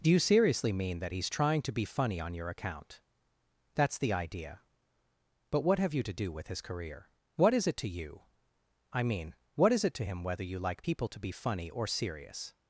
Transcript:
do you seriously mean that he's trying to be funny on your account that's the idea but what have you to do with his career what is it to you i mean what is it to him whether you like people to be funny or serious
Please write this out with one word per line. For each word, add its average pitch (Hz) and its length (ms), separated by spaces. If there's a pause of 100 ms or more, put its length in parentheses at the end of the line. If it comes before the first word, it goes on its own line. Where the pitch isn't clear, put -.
do 156 80
you 175 80
seriously 175 560
mean 92 260
that 87 120
he's 92 180
trying 151 320
to 131 100
be 107 140
funny 110 340
on 82 140
your 85 160
account 82 520 (760)
that's 147 240
the 113 140
idea 82 480 (880)
but 147 100
what 185 180
have 185 140
you 143 100
to 98 100
do 92 180
with 78 160
his 92 140
career 85 480 (260)
what 196 180
is 240 140
it 160 100
to - 100
you 85 340 (680)
i 123 120
mean 90 320 (200)
what 190 160
is 240 120
it 185 120
to 110 100
him 90 200
whether 90 200
you 92 160
like 90 240
people 131 280
to - 120
be 95 120
funny 87 380
or 113 160
serious - 680 (160)